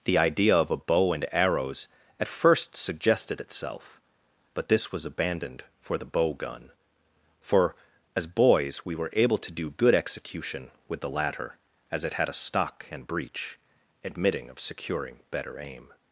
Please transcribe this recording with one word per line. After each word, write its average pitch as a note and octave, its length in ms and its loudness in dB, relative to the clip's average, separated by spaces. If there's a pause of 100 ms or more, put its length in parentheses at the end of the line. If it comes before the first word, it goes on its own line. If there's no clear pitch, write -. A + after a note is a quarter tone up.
The F2+ 120 4
idea E2+ 400 4
of D#2+ 140 2
a D#2 60 0
bow F2 360 2
and D2+ 180 -4
arrows D#2 560 0 (320)
at G#2+ 80 -2
first - 480 2
suggested - 640 0
itself, - 600 -6 (540)
but D#2+ 120 -4
this - 240 2
was E2 140 -6
abandoned D#2+ 580 -4 (140)
for - 200 -4
the C#2 80 -8
bow D#2+ 280 0
gun, A#1+ 380 -10 (680)
for, F#2 340 4 (400)
as E2+ 100 -2
boys, F2 600 4
we E2+ 100 -4
were D#2+ 160 -4
able A2+ 260 2
to - 140 -8
do D#2+ 200 -6
good A#2 240 4
execution - 760 -6 (180)
with D#2 140 -6
the C#2+ 80 -4
latter C#2+ 480 -4 (340)
as D#2+ 140 -4
it D#2+ 80 -4
had - 160 -2
a - 40 -8
stock - 580 -2
and C2+ 160 -12
breech, - 500 -8 (460)
admitting E2+ 480 -2
of - 80 -18
securing C2+ 560 -6 (160)
better C2+ 280 -6
aim. C2+ 280 -14 (240)